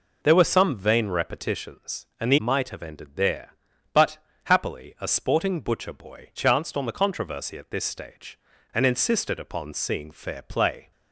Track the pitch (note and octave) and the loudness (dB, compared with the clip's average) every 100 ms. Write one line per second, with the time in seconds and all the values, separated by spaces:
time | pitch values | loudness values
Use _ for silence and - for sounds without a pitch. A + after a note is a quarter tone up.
0 | _ _ D3 F3 E3+ F#3 F#3+ A2 G2+ A#2 | _ _ 4 6 6 4 4 2 2 2
1 | G#2 F2 E2 - - G2+ - C#2+ - - | 2 0 -2 -4 -4 -4 -6 -14 -12 -12
2 | _ _ A#2+ C3+ A2+ C#3 C3 F2+ E2 D#2 | _ _ 2 2 2 -2 -2 -8 -10 -12
3 | D2 D#2 F#2+ D2+ - _ _ _ _ D3+ | -12 0 0 0 -10 _ _ _ _ 2
4 | D#3 - _ _ - F3+ F#2 C2 C#2 - | 2 0 _ _ 2 2 2 -8 -16 -10
5 | G2 - - D#3 F#3+ F3 A#2 A#2 - D#2 | -4 -2 2 2 2 -2 -2 -4 -4 -12
6 | - - B1+ - C3 C3 E3 D3 B2+ - | -16 -16 -16 -2 2 2 0 -4 -4 0
7 | G3+ - E2 C#2+ - D2+ - F#2+ - - | -2 -2 -6 -6 -8 -12 -8 -6 -6 -8
8 | C2+ _ - - _ _ _ A2 C3 - | -14 _ -20 -20 _ _ _ 0 0 2
9 | - A#3 - E2 D#2 F2 D2+ D2 - F#2 | 0 0 0 -6 -6 -6 -6 -6 -4 -4
10 | D2+ - - C#2+ - A#2+ G2+ C2+ _ _ | -6 -10 -10 -10 -6 0 0 -2 _ _
11 | _ | _